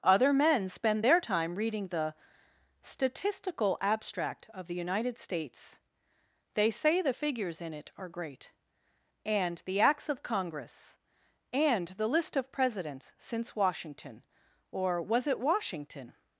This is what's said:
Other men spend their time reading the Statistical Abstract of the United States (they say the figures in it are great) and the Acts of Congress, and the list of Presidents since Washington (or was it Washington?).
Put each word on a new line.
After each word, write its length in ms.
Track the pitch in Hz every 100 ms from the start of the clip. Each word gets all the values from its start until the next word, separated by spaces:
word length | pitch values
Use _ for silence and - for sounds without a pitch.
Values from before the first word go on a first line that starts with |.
Other 300 | - 196 269
men 340 | 277 311 262 190
spend 360 | - 226 214
their 180 | 226 349
time 380 | - 180 165 175
reading 320 | 226 208 190
the 260 | 170 156 - _ _ _ _ _ _
Statistical 960 | - - 262 - 415 - - - 208 -
Abstract 640 | 196 220 - - 147 131 -
of 140 | 196 175
the 80 | 175
United 420 | 175 190 247 233
States 640 | - 175 151 - - - _ _ _ _ _ _ _
(they 160 | - 214
say 320 | - 311 349
the 120 | 330
figures 500 | 233 302 240 185 160
in 100 | 165
it 200 | 151 - -
are 140 | 185
great) 420 | 170 160 131 - _ _ _ _ _ _ _
and 380 | - 208 180 170
the 160 | - 190
Acts 300 | 226 302 -
of 120 | 262
Congress, 760 | - 214 180 156 117 - - - _ _ _ _ _
and 380 | 254 302 214 170
the 200 | 190 220
list 280 | 311 320 294
of 160 | 247
Presidents 600 | - 262 214 160 131 - _
since 400 | - 226 226 214
Washington 680 | 190 170 156 147 143 113 _ _ _ _ _
(or 300 | 190 185 175
was 260 | 160 233 254
it 140 | 269
Washington?). 720 | 262 403 - 156 143 147 120 _ _